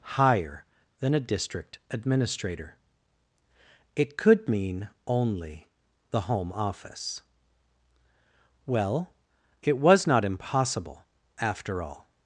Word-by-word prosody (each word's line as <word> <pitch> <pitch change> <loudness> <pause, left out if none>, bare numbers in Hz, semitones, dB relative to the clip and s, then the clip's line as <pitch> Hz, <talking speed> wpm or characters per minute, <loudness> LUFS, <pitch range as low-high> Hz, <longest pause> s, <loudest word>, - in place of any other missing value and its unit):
Higher 95 - +2 0.3
than 130 +2 +1
a 150 - +4
District 110 -8 -5
Administrator! 115 -7 -2 1.2
It 145 0 0
could 220 0 +6
mean 95 -1 -2 0.2
only 95 -11 -2 0.4
the - - +1
Home 100 -8 -2
Office. 105 -1 -6 1.4
Well, 125 - -1 0.5
it 145 -2 +3
was 185 +7 +8
not 120 - +4
impossible, 100 - -2 0.3
after 95 -3 -3
all. 75 -3 -12
115 Hz, 95 wpm, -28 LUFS, 95-135 Hz, 1.4 s, was